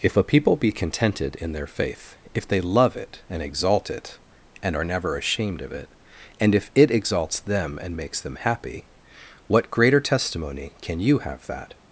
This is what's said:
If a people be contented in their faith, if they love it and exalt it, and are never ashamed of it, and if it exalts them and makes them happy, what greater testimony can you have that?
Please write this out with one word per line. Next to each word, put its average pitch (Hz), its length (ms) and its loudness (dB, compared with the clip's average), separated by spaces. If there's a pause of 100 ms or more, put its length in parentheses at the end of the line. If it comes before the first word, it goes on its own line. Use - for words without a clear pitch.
If - 160 2
a 98 60 4
people 160 320 4
be 117 160 0
contented 85 640 -2
in 82 160 -8
their 73 160 -8
faith, - 500 -8 (160)
if - 140 -4
they 98 120 0
love 101 380 2
it - 300 -14
and 85 140 -6
exalt 87 500 0
it, - 300 -12 (420)
and 85 140 -2
are 78 80 -2
never 85 320 -2
ashamed 92 440 -4
of 67 120 -10
it, - 240 -14 (420)
and 107 160 6
if 101 220 2
it 147 160 8
exalts 98 480 -2
them 87 420 -4
and 87 140 -8
makes 76 240 -8
them 67 200 -10
happy, - 460 -4 (600)
what 113 240 2
greater 123 280 6
testimony 73 800 -4
can 85 200 -6
you 131 200 4
have - 280 -10
that? - 300 -12 (140)